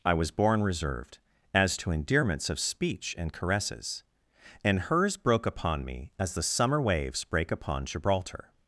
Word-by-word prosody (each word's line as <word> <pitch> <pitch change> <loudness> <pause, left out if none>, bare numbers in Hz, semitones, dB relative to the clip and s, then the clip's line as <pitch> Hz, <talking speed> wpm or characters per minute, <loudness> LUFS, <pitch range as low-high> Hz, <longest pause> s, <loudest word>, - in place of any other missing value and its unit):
I 90 - +4
was 80 -1 0
born 105 +1 +3
reserved 80 -10 -3 0.3
as 95 -1 +5
to 90 - -4
endearments 75 -3 +1
of - - -3
speech - - -2
and 80 -3 -5
caresses, 100 +3 -2 0.6
and 100 -2 +4
hers 180 - +2
broke 120 - +2
upon 75 -5 -2
me 65 0 -11
as 95 -2 -2
the 85 - -3
summer 130 - +3
waves 80 - 0
break - - -1
upon 65 0 -4
Gibraltar. 95 +6 -2
95 Hz, 160 wpm, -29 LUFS, 80-105 Hz, 0.6 s, as